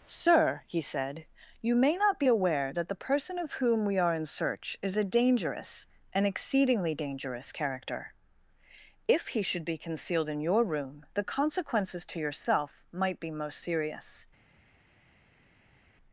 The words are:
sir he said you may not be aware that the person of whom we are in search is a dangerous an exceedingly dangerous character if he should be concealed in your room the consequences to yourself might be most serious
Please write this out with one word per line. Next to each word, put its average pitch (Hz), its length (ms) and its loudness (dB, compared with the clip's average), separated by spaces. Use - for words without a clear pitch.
sir 160 600 4
he - 140 -2
said 147 460 -4
you 240 140 2
may 277 220 4
not 403 240 2
be 277 80 4
aware 165 480 2
that 170 160 -2
the 190 120 -6
person 294 360 -2
of 339 160 -6
whom 226 320 2
we 196 120 2
are 175 140 4
in 160 140 -2
search - 560 -2
is 196 160 -2
a 202 120 0
dangerous 240 760 0
an 202 140 2
exceedingly 214 680 2
dangerous 135 560 -4
character 131 640 -6
if 302 200 2
he 233 120 -2
should 175 240 -2
be 160 140 -4
concealed 160 500 -2
in 147 140 -2
your 190 220 2
room 147 500 -4
the 202 80 -2
consequences 233 840 0
to - 140 -6
yourself 151 720 -2
might 185 280 -2
be 165 100 -8
most 151 300 -4
serious 156 680 -4